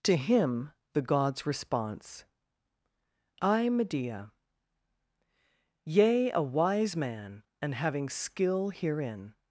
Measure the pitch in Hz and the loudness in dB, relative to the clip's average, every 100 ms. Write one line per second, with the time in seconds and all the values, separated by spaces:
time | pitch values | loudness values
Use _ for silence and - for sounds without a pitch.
0 | - 170 139 240 147 120 143 _ _ 147 | 4 2 4 4 4 0 -6 _ _ -2
1 | 127 143 139 135 151 139 - 123 107 98 | 2 2 2 0 -4 -6 -2 -2 -2 -8
2 | - - - _ _ _ _ _ _ _ | -12 -20 -20 _ _ _ _ _ _ _
3 | _ _ _ _ 190 220 240 240 220 143 | _ _ _ _ 2 2 2 0 0 -2
4 | 123 104 104 _ _ _ _ _ _ _ | -4 -8 -12 _ _ _ _ _ _ _
5 | _ _ _ _ _ _ _ _ - 170 | _ _ _ _ _ _ _ _ 2 6
6 | 220 240 254 - 139 139 175 208 220 165 | 6 4 2 0 0 0 2 2 0 -2
7 | 135 110 101 101 _ _ 147 127 160 143 | -4 -6 -12 -14 _ _ -6 -2 -2 -2
8 | 139 - - - 185 190 196 180 165 151 | -6 -6 -10 -2 0 0 -4 -4 -4 -2
9 | 131 104 101 _ _ | -4 -8 -12 _ _